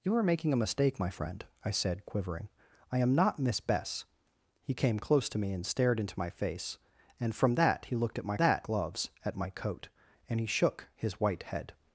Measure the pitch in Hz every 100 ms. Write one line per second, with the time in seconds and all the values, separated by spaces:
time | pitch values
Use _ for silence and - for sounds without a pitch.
0 | 185 233 196 170 160 131 107 - 139 -
1 | 95 - 76 95 - _ - - 95 90
2 | - 107 95 82 - _ _ _ - 127
3 | 123 139 196 - 127 110 - 92 - -
4 | - _ _ _ _ _ - 127 131 107
5 | - 147 - 110 98 95 90 - 127 113
6 | 104 - 87 - 98 82 - - _ _
7 | _ _ 117 110 123 120 160 80 - 120
8 | 113 - 98 101 165 101 - 107 82 -
9 | - _ 104 95 95 - 107 85 - _
10 | _ _ - 117 110 - 170 - - _
11 | 110 - 104 87 - 85 78 - _